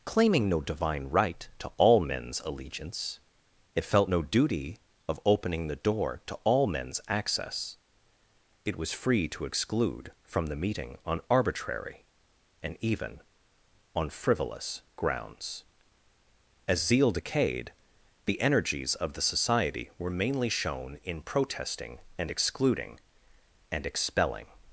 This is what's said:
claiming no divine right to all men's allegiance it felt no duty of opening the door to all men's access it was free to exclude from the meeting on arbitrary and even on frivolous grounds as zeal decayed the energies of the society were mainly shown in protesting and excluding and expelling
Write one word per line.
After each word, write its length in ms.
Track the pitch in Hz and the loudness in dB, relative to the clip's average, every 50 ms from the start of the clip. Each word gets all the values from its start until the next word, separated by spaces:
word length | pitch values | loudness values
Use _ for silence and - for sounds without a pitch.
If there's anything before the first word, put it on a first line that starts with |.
| _ | _
claiming 460 | - - 220 226 220 196 139 107 98 | 0 4 4 6 6 6 4 4 4
no 120 | 87 80 | 2 2
divine 460 | 73 - 82 76 82 80 76 71 67 67 | 0 -2 -2 0 0 0 0 -2 -4 2
right 360 | 73 92 107 90 85 - - - - - | 4 4 4 4 -2 -8 -14 -16 -14 -12
to 100 | - - - | -12 -12 2
all 220 | - 90 110 117 107 | 6 8 8 10 8
men's 420 | 82 69 65 64 60 62 64 - - | 6 2 -4 -4 -6 -6 -8 -6 -6
allegiance 760 | 80 71 67 67 64 - - - - - - - - - - _ _ _ _ _ _ _ _ _ _ _ | -6 -6 -6 -8 -10 -10 -8 -8 -8 -8 -8 -10 -10 -10 -14 _ _ _ _ _ _ _ _ _ _ _
it 100 | - - | -4 0
felt 240 | - - 101 101 | 4 4 4 6
no 160 | 92 92 85 78 | 6 2 0 0
duty 560 | 71 - 117 147 156 110 76 67 73 107 - _ _ _ _ _ - | 2 2 2 2 2 -2 -4 -4 -8 -10 -12 _ _ _ _ _ -6
of 100 | 80 76 _ | -6 0 _
opening 420 | 104 104 104 - 92 85 82 82 | 4 4 4 2 -4 -2 -2 -2
the 80 | 76 73 | -4 -6
door 460 | 71 - 107 107 110 87 65 62 - _ | 0 0 0 0 2 -2 -2 -4 -8 _
to 100 | - - - _ | -12 -12 -2 _
all 220 | 107 123 135 143 | 2 4 4 2
men's 340 | 107 78 67 64 64 - - - - | 2 0 -2 -4 -6 -8 -10 -4 -2
access 680 | 101 107 - - - - - - - - - - - _ _ _ _ _ _ _ _ _ _ _ _ _ _ _ _ _ _ | -4 -2 -2 -2 -4 -4 -6 -8 -8 -8 -10 -10 -14 _ _ _ _ _ _ _ _ _ _ _ _ _ _ _ _ _ _
it 120 | 104 90 | -6 -4
was 160 | 85 80 - - | -4 -6 -6 -6
free 340 | - - 127 127 107 82 73 | -2 0 2 2 2 2 -2
to 160 | - - 73 | -4 -6 -6
exclude 680 | 69 - - - - 107 113 120 87 58 60 - - - _ _ | -4 -4 -4 -4 -2 0 0 0 0 -2 -6 -12 -14 -18 _ _
from 240 | - - 95 82 | -4 -2 -2 -2
the 80 | 76 73 | -2 -2
meeting 440 | 73 85 104 107 - 67 60 60 - _ | -2 -2 -2 -2 -4 -6 -8 -12 -10 _
on 160 | 82 82 85 - _ | -2 -2 -2 2 _
arbitrary 760 | 120 127 120 87 78 - - - 60 55 - - - - _ _ _ _ _ _ _ _ _ _ _ _ - | 4 4 4 2 -2 -2 -6 -6 -6 -6 -8 -10 -14 -16 _ _ _ _ _ _ _ _ _ _ _ _ -8
and 140 | 80 - - | -8 -6 -2
even 400 | - 113 110 - - 55 55 78 - _ _ _ _ _ _ _ _ _ _ _ _ _ _ | -2 -2 0 -2 -4 -10 -10 -14 -20 _ _ _ _ _ _ _ _ _ _ _ _ _ _
on 160 | 85 80 73 | -2 -2 -2
frivolous 760 | - - - 127 113 85 78 57 57 57 - - - - _ _ _ | -4 -2 2 2 2 2 2 -4 -4 -8 -8 -10 -10 -10 _ _ _
grounds 720 | - - 78 65 60 53 52 55 - - - - - - _ _ _ _ _ _ _ _ _ _ _ _ _ _ _ _ _ _ _ _ | -2 0 0 0 -2 -6 -12 -14 -12 -12 -12 -12 -12 -16 _ _ _ _ _ _ _ _ _ _ _ _ _ _ _ _ _ _ _ _
as 180 | - 92 85 - | 0 0 0 4
zeal 260 | - 120 131 139 120 | 2 4 6 6 4
decayed 600 | 87 82 - - - 147 135 76 64 62 60 - - _ _ _ _ _ _ _ _ _ _ | 4 0 -4 -2 0 0 0 2 0 -4 -8 -10 -16 _ _ _ _ _ _ _ _ _ _
the 160 | - 98 - | -4 -2 2
energies 540 | - 139 147 120 - - - 69 65 65 - | 2 4 4 4 2 2 -4 -4 -2 -4 -4
of 180 | - 87 80 73 | -2 -4 -6 -2
the 80 | - | -2
society 680 | - - - 85 - - 117 120 92 73 64 58 58 - - - | -2 -2 0 0 0 2 2 2 2 0 -2 -6 -10 -10 -10 -6
were 120 | 87 90 | -4 -4
mainly 380 | 90 90 98 123 139 135 123 113 | 0 0 0 0 0 0 0 -2
shown 500 | - - - 85 71 65 65 65 71 - _ | -2 -2 -2 -4 -4 -4 -8 -10 -12 -10 _
in 180 | 92 85 80 | -8 -8 -8
protesting 800 | 73 - - 139 135 - - - 65 - - - - 58 62 - - - - | -10 -2 0 0 0 0 -4 -8 -6 -8 -6 -8 -10 -12 -12 -16 -18 -14 -6
and 140 | - 87 78 | -6 -6 -4
excluding 680 | - - - - - - 131 135 107 67 57 52 57 - _ _ _ _ _ _ - - _ _ _ _ _ _ | -2 -2 -2 -2 0 2 2 2 2 2 -4 -10 -14 -18 _ _ _ _ _ _ -20 -20 _ _ _ _ _ _
and 160 | - 78 69 | -6 -4 -4
expelling 600 | 69 - - - - - 101 85 69 57 53 57 - - - - - | -4 -4 -4 -6 0 2 2 2 2 0 -8 -12 -18 -20 -20 -20 -20